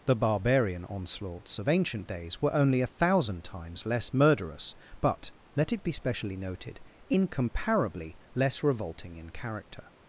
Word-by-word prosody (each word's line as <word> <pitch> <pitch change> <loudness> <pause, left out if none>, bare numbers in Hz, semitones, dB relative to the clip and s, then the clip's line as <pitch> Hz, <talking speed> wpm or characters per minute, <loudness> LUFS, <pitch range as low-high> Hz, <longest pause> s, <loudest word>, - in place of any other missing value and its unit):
The 130 -3 +5
barbarian 110 -3 +2
onslaughts 90 -1 -5
of - - -6
ancient 150 - +2
days 90 -2 -7
were 145 +1 +1
only 135 -4 +5
a 125 - +2
thousand 145 - +2
times 85 -1 -7
less 115 +1 +1
murderous, 130 - +4 0.3
but, - - 0 0.2
let 150 +9 +2
it 225 -4 -2
be 170 - -1
specially 115 -8 -3
noted, 95 -1 -8 0.3
incomparably 135 - 0 0.2
less 135 +3 +2
revolting 90 - -2
in 80 0 -14
character. 110 +1 -10
110 Hz, 145 wpm, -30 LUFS, 90-140 Hz, 0.3 s, The